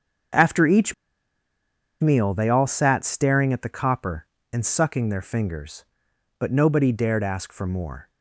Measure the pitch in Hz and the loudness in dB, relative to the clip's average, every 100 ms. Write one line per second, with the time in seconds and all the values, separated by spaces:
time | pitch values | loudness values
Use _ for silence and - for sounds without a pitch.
0 | _ _ _ - 160 - 156 202 202 - | _ _ _ 2 2 4 4 4 2 -8
1 | _ _ _ _ _ _ _ _ _ _ | _ _ _ _ _ _ _ _ _ _
2 | 156 135 101 92 110 123 135 - 143 131 | 2 4 2 0 2 2 0 0 2 2
3 | - - 139 139 135 127 113 - 135 127 | -2 -2 2 2 2 -2 -6 -4 -2 -2
4 | 95 80 _ _ _ 120 110 - 160 131 | -4 -8 _ _ _ -6 -4 -2 -2 -2
5 | 113 98 - 117 101 80 73 - _ _ | -2 -4 -4 -4 -4 -6 -10 -18 _ _
6 | _ _ _ _ 120 131 156 147 135 113 | _ _ _ _ -2 2 2 2 0 0
7 | 113 110 101 95 - - 92 92 80 64 | -2 0 -2 -6 -10 -8 -6 -6 -6 -12
8 | - _ | -16 _